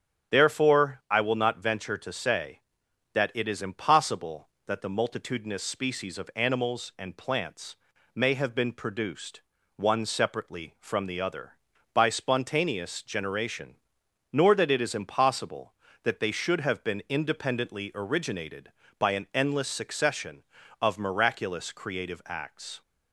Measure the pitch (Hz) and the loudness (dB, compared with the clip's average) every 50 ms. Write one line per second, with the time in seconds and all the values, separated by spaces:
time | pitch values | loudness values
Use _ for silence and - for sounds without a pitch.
0 | _ _ _ _ _ _ - 131 151 151 - - 151 151 147 147 147 139 135 - | _ _ _ _ _ _ 6 6 6 6 6 4 6 6 8 6 4 2 -2 -14
1 | _ _ 101 107 107 107 113 110 110 113 113 90 92 113 110 104 - - 107 95 | _ _ 0 2 2 2 2 4 2 2 2 2 -2 -2 -2 -2 -4 -6 -6 -6
2 | - 92 85 - - 127 113 90 78 69 - _ _ _ _ _ _ _ _ _ | -6 -10 -10 -4 -2 0 0 0 -2 -8 -14 _ _ _ _ _ _ _ _ _
3 | _ _ _ 107 104 101 - 117 107 107 104 92 98 95 92 - - - 151 156 | _ _ _ 0 0 2 0 -4 -4 -4 -4 -4 -6 -8 -8 -4 4 6 6 6
4 | - - 117 90 - 82 78 76 - _ _ _ _ - 101 98 - 98 98 107 | 6 2 -4 -6 -6 -10 -10 -12 -16 _ _ _ _ -8 -8 -6 -6 -4 -2 -2
5 | 117 123 - 113 - - 127 120 107 107 101 92 - - - _ 131 131 123 - | -2 -2 -4 -10 -6 -6 -6 -6 -4 -6 -6 -6 -6 -8 -6 _ -6 -6 -6 -6
6 | - 95 87 98 90 - _ 110 117 127 131 127 123 120 123 113 - - _ - | -10 -10 -10 -10 -12 -10 _ -2 0 0 2 0 0 -2 -4 -6 -10 -14 _ -12
7 | 95 92 - - - - 131 123 90 78 _ - - - - _ _ _ _ _ | -12 -12 -12 -10 -4 -2 -2 -2 -2 -6 _ -14 -18 -18 -18 _ _ _ _ _
8 | _ _ _ 113 123 131 139 127 143 127 113 127 123 120 113 - - 113 98 117 | _ _ _ 0 2 2 2 2 -2 -2 0 0 -2 -2 -2 -6 -8 -6 -4 -4
9 | 110 95 73 - - - - - _ _ _ _ _ _ _ - 98 107 110 113 | -4 -4 -6 -10 -14 -16 -18 -20 _ _ _ _ _ _ _ 0 2 2 2 2
10 | 110 - - - 117 110 - 113 - _ 85 87 82 78 _ _ - - - 101 | 0 -4 2 2 2 2 0 -8 -8 _ -12 -12 -12 -12 _ _ -10 -4 -2 -2
11 | 98 92 90 87 92 95 - 71 64 - _ _ _ _ _ _ _ _ _ 117 | -2 -2 -4 -2 -2 -4 -4 -8 -14 -14 _ _ _ _ _ _ _ _ _ 4
12 | 117 113 110 - _ - 131 131 127 - 151 151 175 170 117 92 87 - - - | 4 4 2 -2 _ 2 2 2 2 0 0 0 0 0 -2 -4 -6 -8 -10 -14
13 | - - - 107 98 98 95 104 113 117 - - 71 62 67 _ _ _ _ _ | -12 -6 -4 -4 -2 -2 -2 -2 -4 -4 -6 -10 -12 -16 -18 _ _ _ _ _
14 | _ _ _ _ _ _ - 135 170 202 208 196 175 143 139 123 120 107 - 107 | _ _ _ _ _ _ 2 6 6 8 8 6 4 4 4 2 2 -2 -4 -6
15 | 98 - - - 131 135 127 - - 82 - 69 64 _ _ _ _ _ _ _ | -6 -4 0 4 4 4 4 0 -10 -10 -12 -14 -14 _ _ _ _ _ _ _
16 | _ 117 110 _ 113 107 107 - - - 175 170 135 139 113 - _ 113 98 104 | _ -2 -2 _ -2 -2 -2 -2 0 0 0 0 2 0 0 0 _ -4 -4 -4
17 | - - 135 147 156 147 151 _ - 139 123 117 120 - 110 101 101 101 - 104 | -4 -2 -2 -2 0 -2 -4 _ -2 -2 -2 -2 -4 -6 -6 -8 -8 -8 -6 -8
18 | 101 98 139 175 156 139 104 87 80 78 76 69 71 - _ _ _ _ _ _ | -4 -2 -2 -2 -2 -4 -6 -6 -8 -10 -12 -16 -18 -20 _ _ _ _ _ _
19 | 104 101 98 98 98 _ - 127 135 143 143 143 139 - - - 107 - - - | 2 2 2 0 -4 _ -2 0 0 2 0 -2 -4 -4 -6 -8 -8 -8 -2 2
20 | 151 151 - - - 80 73 69 _ _ _ - - - - _ 117 110 98 104 | 2 2 2 0 -10 -10 -12 -16 _ _ _ -20 -20 -20 -6 _ 0 0 2 0
21 | 104 98 92 101 113 117 113 - 113 95 90 82 - - - - - 110 92 92 | -4 -2 2 4 4 2 2 0 -6 -4 -4 -6 -8 -10 -14 -10 -10 -6 -6 -6
22 | 90 90 87 82 _ - 87 82 73 - _ - - - - - _ _ _ _ | -6 -6 -8 -12 _ -10 -10 -10 -10 -12 _ -16 -16 -14 -14 -16 _ _ _ _
23 | _ _ | _ _